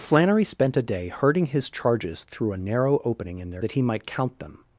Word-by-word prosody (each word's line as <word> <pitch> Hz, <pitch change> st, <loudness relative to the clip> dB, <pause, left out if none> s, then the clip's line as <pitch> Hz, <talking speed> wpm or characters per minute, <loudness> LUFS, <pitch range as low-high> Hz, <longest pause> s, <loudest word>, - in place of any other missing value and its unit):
Flannery 195 Hz, +8 st, +5 dB
spent 135 Hz, -7 st, +2 dB
a 135 Hz, -, +4 dB
day 95 Hz, -7 st, -5 dB
herding 145 Hz, -, +3 dB
his 135 Hz, -3 st, -1 dB
charges 110 Hz, -, -1 dB
through 110 Hz, -3 st, -4 dB
a -, -, -8 dB
narrow 125 Hz, +9 st, +1 dB
opening 100 Hz, -6 st, -4 dB
in 90 Hz, -1 st, -11 dB
their 90 Hz, +1 st, -11 dB
that 110 Hz, -, -4 dB
he 135 Hz, -, +1 dB
might 110 Hz, -3 st, -2 dB
count 130 Hz, -1 st, -4 dB
them. -, -, -16 dB
120 Hz, 225 wpm, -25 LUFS, 100-140 Hz, -, Flannery